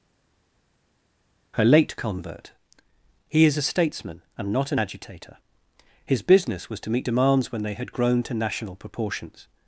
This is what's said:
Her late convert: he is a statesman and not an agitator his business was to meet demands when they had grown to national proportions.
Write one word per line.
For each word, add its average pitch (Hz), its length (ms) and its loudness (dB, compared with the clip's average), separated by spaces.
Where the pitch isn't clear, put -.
Her 110 100 4
late 143 320 6
convert: 92 560 -8
he 156 180 4
is 151 120 2
a 143 60 -2
statesman 143 600 -4
and 101 160 -4
not 131 180 0
an 127 100 0
agitator 101 600 -8
his 127 180 0
business 170 460 2
was 107 120 -8
to - 80 -8
meet 117 180 0
demands 127 480 2
when 110 100 -6
they 104 120 -4
had 113 180 -8
grown 123 300 0
to 120 120 -6
national 110 420 -6
proportions. - 720 -8